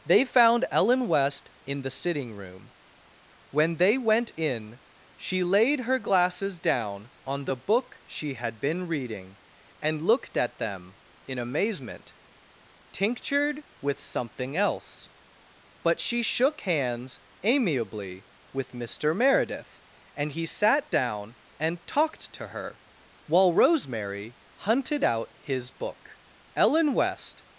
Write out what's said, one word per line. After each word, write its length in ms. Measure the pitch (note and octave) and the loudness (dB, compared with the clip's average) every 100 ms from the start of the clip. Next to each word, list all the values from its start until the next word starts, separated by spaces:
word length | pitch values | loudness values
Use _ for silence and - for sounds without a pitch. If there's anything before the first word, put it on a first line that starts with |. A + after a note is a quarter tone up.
They 200 | D3 G3 | 6 4
found 400 | C4 B3 A#3 A#3+ - | 6 4 6 4 2
Ellen 360 | D3+ G#3 C4 A#3 | 2 4 2 2
West 440 | D#3 C#3 - - - | 2 2 -2 -8 -16
in 180 | - C#3 | -6 -4
the 80 | C3 | -4
sitting 420 | - F3 D3+ B2 | -2 -2 -2 -4
room 380 | G#2 F#2 F#2+ G#2+ - - - - - - - - | -8 -12 -12 -18 -20 -20 -20 -20 -20 -20 -20 -4
when 260 | C#3+ E3 | 0 2
they 220 | D#3+ F#3 C4 | 4 2 4
went 340 | A3+ A3 A#3 | 2 2 0
in. 440 | - D#3 A#2+ G#2+ A#2+ - - - | -2 -2 -2 -6 -16 -20 -20 -20
She 280 | - - F#3 | -8 -4 0
laid 380 | F3 G3 B3 C#4+ | 2 4 4 2
her 180 | A3+ C4 | 0 -2
glasses 580 | G#3+ F#3+ F3+ - G3+ F3 | 2 4 4 0 -4 -2
down 540 | E3+ C3 G#2+ G2+ G#2+ - - | 0 0 -2 -6 -12 -14 -6
on 180 | C#3 | -4
the 100 | C#3 | -2
book 460 | B2+ - A#3 - - | -4 0 0 0 -20
she 280 | - - D3+ | -10 -6 -6
had 260 | A#2 A#2+ A2 | -4 -6 -2
been 280 | C#3 F3 F3 | -2 -2 -2
reading 500 | D#3 B2 G2+ F#2 G2 - - - - | -4 -4 -6 -10 -20 -20 -20 -20 -4
and 220 | D#3 D#3 | -4 0
looked 340 | E3+ B3 - | 2 2 0
at 220 | D#3 B2 - | -2 -2 -2
them 400 | A2 F#2+ F2+ F#2+ - - - | -6 -6 -12 -20 -20 -20 -8
in 100 | B2+ | -6
amazement 800 | A#2+ C#3+ G#3+ G3 A2+ F2+ - - - - - - - - - | -2 -2 -2 -2 -8 -12 -16 -20 -20 -20 -20 -20 -20 -20 -18
tinctured 720 | - G3+ A#3+ - C#4+ D4 D4 - - | -4 -2 -2 -2 0 -2 -4 -14 -6
with 200 | C#3 C3+ | -4 -2
something 580 | - C#3 A#2 - C3 D3+ | -2 -4 -4 -6 -6 0
else. 500 | G3+ G2 - - - - - - - - - - | -2 -2 -8 -12 -14 -20 -20 -20 -20 -20 -20 -4
But 160 | E3 E3 | -2 0
she 220 | - A#3+ | 0 0
shook 380 | A3+ - C4 D4+ | 0 2 2 0
hands 600 | G3 D#3+ B2+ A#2+ C3 - - - | -2 0 0 -2 -6 -12 -14 -4
amiably 840 | G#3 C#4 G#3+ C3+ G#2+ G#2+ G2 F#2 - - - | 0 2 2 0 -2 -4 -6 -10 -16 -20 -8
with 200 | C3 C3 | -6 -6
Mister 400 | A#2+ A#2 - D3+ | -6 -6 -2 -2
Meredith 680 | F3+ C4 F#3+ A2 F#2+ - - - - - - | 2 4 4 2 -4 -10 -20 -20 -20 -16 -6
and 160 | D3 | -4
he 140 | C#3 D#3+ | -2 -2
sat 440 | - G#3 C#4+ - | 2 2 2 0
down 460 | D#3 B2 G#2 G#2 - - - | -2 0 -4 -8 -14 -20 -4
and 260 | D#3+ E3+ - | -4 -4 -2
talked 460 | C#4+ D#4 - - | 0 0 -2 -14
to 160 | - G#2 | -10 -8
her, 340 | G#2+ F#2+ - - - - - - | -6 -8 -10 -20 -20 -20 -20 0
while 280 | E3 F#3+ | 4 4
Rosemary 840 | E3+ C4+ D#4+ C#3 A#2 G2+ G2+ G#2+ - - - | 6 4 4 0 -4 -4 -6 -8 -14 -20 -8
hunted 440 | G3 B3 B3 D4 | 0 0 0 0
out 300 | D#3+ A2+ A2+ - | 2 0 -4 -10
his 320 | - C3 B2 | -4 -4 -4
book. 500 | - A2 - - - - - - - | -6 -8 -8 -20 -20 -20 -20 -10 0
Ellen 380 | G3+ D#4 D4+ | 2 4 2
West 500 | G3 A2 F#2 - - - | 2 0 -2 -8 -10 -16